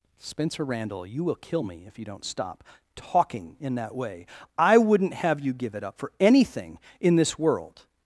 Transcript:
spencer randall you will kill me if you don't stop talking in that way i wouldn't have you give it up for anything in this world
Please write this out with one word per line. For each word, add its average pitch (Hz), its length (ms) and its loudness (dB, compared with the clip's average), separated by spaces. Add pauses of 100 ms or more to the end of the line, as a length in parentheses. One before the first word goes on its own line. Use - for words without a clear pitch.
(180)
spencer - 440 -6
randall 110 420 -6
you 120 180 -8
will 165 120 -2
kill - 280 -6
me 87 240 -12
if - 100 -20
you 113 80 -12
don't 101 200 -14
stop - 380 -8 (320)
talking - 640 -2
in 135 160 -6
that 113 200 -8
way 107 300 -10 (320)
i 190 200 6
wouldn't 208 360 4
have 156 260 -2
you 139 140 -4
give 120 220 -8
it 104 80 -8
up 98 140 -12
for - 220 -10
anything 190 580 4 (220)
in 175 160 4
this 165 240 2
world 113 460 -2 (200)